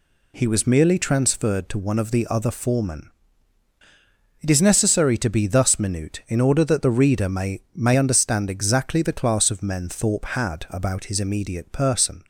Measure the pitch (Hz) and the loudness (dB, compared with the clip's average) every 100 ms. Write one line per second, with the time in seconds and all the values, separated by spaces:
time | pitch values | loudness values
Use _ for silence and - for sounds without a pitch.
0 | _ _ _ - 120 107 - 127 165 185 | _ _ _ -4 0 0 4 4 4 2
1 | - 135 127 - 113 98 90 107 95 107 | 0 0 0 0 -2 -2 -4 -6 -2 -2
2 | 110 120 110 113 117 - - 120 101 76 | 0 -2 0 -2 -2 -4 -2 -2 -4 -8
3 | - _ _ _ _ _ _ _ - _ | -16 _ _ _ _ _ _ _ -20 _
4 | _ _ _ _ 151 147 202 196 202 - | _ _ _ _ 0 4 4 4 2 4
5 | 147 113 117 107 101 123 127 - 101 85 | 2 2 0 0 2 4 4 2 0 -4
6 | 78 - - 113 127 143 156 151 135 117 | -8 -14 -4 0 2 2 2 2 2 4
7 | 139 113 95 95 98 95 _ - 117 131 | 4 2 0 -2 -4 -6 _ -2 2 2
8 | 135 127 - 110 101 95 101 127 - 165 | 2 0 0 -2 -2 -4 0 0 0 -2
9 | 165 - 123 107 - 104 98 92 90 - | -2 -2 0 0 0 -2 -4 -4 -6 -4
10 | 113 104 - 131 110 80 - 92 95 92 | -2 -2 -4 -4 -4 -6 -10 -6 -4 -6
11 | - 104 98 104 95 87 - - 135 117 | -6 -4 -2 -4 -4 -8 -8 -2 -2 0
12 | - 80 | -2 -4